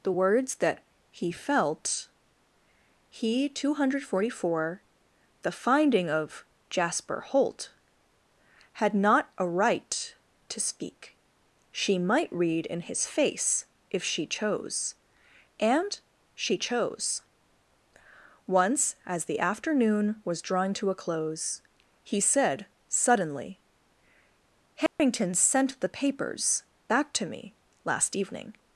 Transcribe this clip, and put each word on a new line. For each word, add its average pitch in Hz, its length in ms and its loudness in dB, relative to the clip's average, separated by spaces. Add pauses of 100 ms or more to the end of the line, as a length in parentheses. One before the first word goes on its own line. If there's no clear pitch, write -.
The 196 80 0
words 190 460 2
that - 300 0 (260)
he 175 200 -4
felt - 800 -2 (1000)
he 247 400 0
two 285 260 0
hundred 277 280 0
forty 196 440 -2
four 165 360 -2 (600)
THE - 80 0
FINDING 247 580 4
OF 156 360 -4 (240)
JASPER - 520 -2
HOLT - 520 0 (1000)
had 214 220 0
not 208 420 4
a 185 100 0
right 185 680 0 (340)
to - 120 -8
speak - 560 -8 (540)
she - 280 0
might 214 320 2
read 165 360 0
in 170 140 -6
his - 240 -4
face - 600 0 (240)
if 180 120 -2
she - 220 -4
chose. - 680 -4 (640)
And 302 400 2 (340)
she - 240 -2
chose. - 680 -4 (1200)
Once, 185 480 4 (100)
as 175 200 -4
the - 140 -2
afternoon 214 840 2
was 170 180 -4
drawing 190 340 0
to 196 140 -2
a 185 60 0
close, 160 680 -6 (420)
he 202 180 -2
said 202 460 2 (200)
suddenly:" 170 760 0 (1120)
Harrington 240 580 0
sent 262 480 0
the 185 80 -2
papers - 760 -2 (220)
back 262 260 2
to - 120 -2
me - 300 -12 (280)
last - 320 0
evening." 196 400 -6 (200)